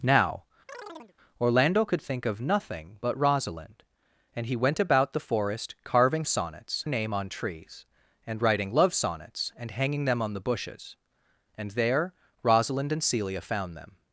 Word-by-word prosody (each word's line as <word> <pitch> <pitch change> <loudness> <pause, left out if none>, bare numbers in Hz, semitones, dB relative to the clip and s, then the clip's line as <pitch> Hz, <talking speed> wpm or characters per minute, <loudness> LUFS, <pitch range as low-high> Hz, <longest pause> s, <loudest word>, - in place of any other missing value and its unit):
Now, - - +4 1.0
Orlando 130 - +5
could 175 -7 -1
think 125 -3 -6
of 110 -1 -2
nothing 110 - -3
but 120 +2 -1
Rosalind, 140 - 0 0.5
and 120 -1 -4
he 125 +1 -2
went 130 - +1
about 140 -8 +4
the 155 - -2
forest 110 -3 -3
carving 130 +6 +4
sonnets 85 - -2
name 110 -6 -2
on 100 -1 -3
trees, 85 -9 -8 0.4
and 110 0 -6
writing 105 -3 +2
love 180 +7 +5
sonnets 80 -2 -2
and 115 -2 -9
hanging 140 +4 -1
them 120 -2 +1
on 105 -1 -3
the 100 - -7
bushes, 120 +1 -5 0.6
and 105 -2 -7
there 130 - +1 0.3
Rosalind 125 +5 +3
and 155 0 -1
Celia 95 -6 0
found 95 -4 -5
them. - - -17
120 Hz, 155 wpm, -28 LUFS, 105-140 Hz, 1.0 s, Orlando